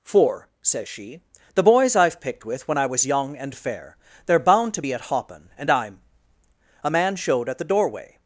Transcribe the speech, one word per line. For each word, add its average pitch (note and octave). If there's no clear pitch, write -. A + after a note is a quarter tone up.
'For,' B2
says -
she, A2+
'The F#3+
boys A#3+
I've F3
picked -
with A#2+
when D3+
I C#3
was B2+
young C#3
and C3+
fair, F2
They're E3+
bound G#3
to F3+
be C#3
at A#2+
hoppin', F2+
and C#3+
I'm' A2
A D3
man F3+
showed C3
at C3
the E3
doorway. D3+